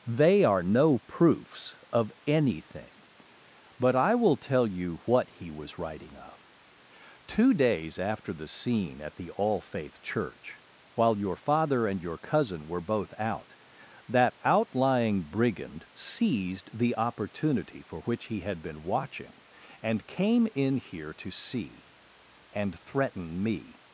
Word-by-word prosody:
"They 155 +12 +6
are 95 - +5
no 125 - +5
proofs - - +1 0.2
of 115 -3 +2
anything; 145 - -1 0.8
but 125 0 +4
I 190 - +5
will 240 -3 +5
tell 130 -3 +2
you 90 -5 -5
what 125 +2 +3
he 85 -4 -13
was 75 -1 -12
writing - - -9
of. - - -19 0.8
Two 250 +5 +5
days 80 - +1
after 100 +2 -3
the 80 -3 -10
scene 95 - -2
at 75 +1 -10
the 90 -3 -10
All 100 -2 0
Faith - - -10
Church, - - -6 0.4
while 115 -2 +4
your 100 -3 -2
father 145 -5 +2
and 95 -3 -2
your 85 -1 -6
cousin 95 - -1
were 90 +2 -4
both 100 +2 -2
out, - - -4 0.5
that 125 -2 +4
outlying 130 - +3
brigand 110 +9 -2
seized 100 - -2
the 120 +1 +1
opportunity 120 +5 -2
for - - -11
which 120 0 -4
he 110 -3 -5
had 95 -3 -5
been 75 -1 -10
watching, - - -5 0.4
and 110 -2 -2
came 225 +5 +3
in 135 -1 +2
here 80 -9 -9
to - - -11
see - - -8 0.6
and 100 -4 -3
threaten 95 -10 -3
me." 110 -5 -4
110 Hz, 140 wpm, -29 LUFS, 90-130 Hz, 0.8 s, They